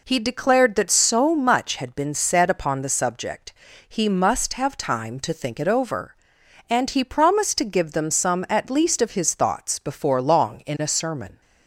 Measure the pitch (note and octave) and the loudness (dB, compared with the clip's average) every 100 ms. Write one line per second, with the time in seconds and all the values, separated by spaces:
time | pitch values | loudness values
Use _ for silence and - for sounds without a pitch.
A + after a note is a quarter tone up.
0 | - B3+ A3 - C4+ B3+ B3+ G3+ F#3+ - | -2 -2 -2 -2 2 4 4 2 2 2
1 | - A3+ D4 E4 B3+ E3 - - A#2+ - | 2 2 2 2 2 2 0 -8 -6 -6
2 | C#3+ D3 - F3 F3 - C#3+ C3+ C3+ - | -6 -2 0 2 2 0 -2 -4 -2 -2
3 | B2 A#2+ G2 - - _ - - _ - | -2 -4 -10 -10 -16 _ -20 -20 _ -2
4 | G#3+ F#3 F#3 B3 - - C4+ - - A#2 | 0 4 2 2 -4 -2 -4 -4 -4 -4
5 | A2+ B2+ - D#3+ B2+ A#2 D#3 A#3+ B3 G2 | -4 -8 -6 -4 -6 -4 0 0 0 -6
6 | - _ _ _ _ - _ A#3+ C4 C#4 | -8 _ _ _ _ -20 _ -2 0 -2
7 | B3+ - D#4+ G#4 G4+ - A#3 F3+ D#3+ D#3+ | -2 2 4 4 0 -4 0 0 0 -2
8 | D#3 - F#3 F3+ F3+ G#3+ - C4+ E4+ - | -2 0 0 -2 0 -2 0 0 0 0
9 | A3+ G#3 D#3 - A2+ - - - - - | 0 0 -2 0 0 0 -8 -8 -8 -4
10 | D3+ B2+ C3 E3 A2+ - - D3 D3+ - | 0 2 4 4 2 -4 -8 -6 -4 -4
11 | E3 D3+ F#2+ - _ _ | -4 -8 -12 -16 _ _